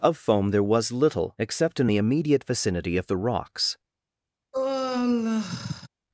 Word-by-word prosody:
Of 165 - +4
foam 100 -6 +2
there 100 0 +3
was 115 +3 +2
little 150 +6 +1
except 160 +8 -1
in 135 - +4
the 105 -2 +3
immediate 140 +7 +2
vicinity 95 -7 -1
of 90 - -1
the 95 - -1
rocks. 120 +6 -1
115 Hz, 125 wpm, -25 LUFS, 100-135 Hz, -, Of